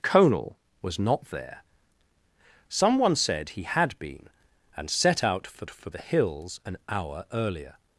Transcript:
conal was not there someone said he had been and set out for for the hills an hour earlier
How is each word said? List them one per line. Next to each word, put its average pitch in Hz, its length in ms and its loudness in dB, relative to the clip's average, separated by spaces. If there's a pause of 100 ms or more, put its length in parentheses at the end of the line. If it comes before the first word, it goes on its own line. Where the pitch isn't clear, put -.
conal 110 540 4 (240)
was 92 160 -6
not 113 280 0
there 64 380 -12 (1040)
someone 226 480 4
said 76 340 -2
he 95 140 -10
had 156 360 0
been 69 300 -12 (460)
and 76 140 -8
set - 340 2
out 98 220 0
for - 240 -14
for - 220 -14
the - 100 -12
hills 90 640 -2
an 92 140 -10 (100)
hour 82 420 -6
earlier 92 460 -4 (220)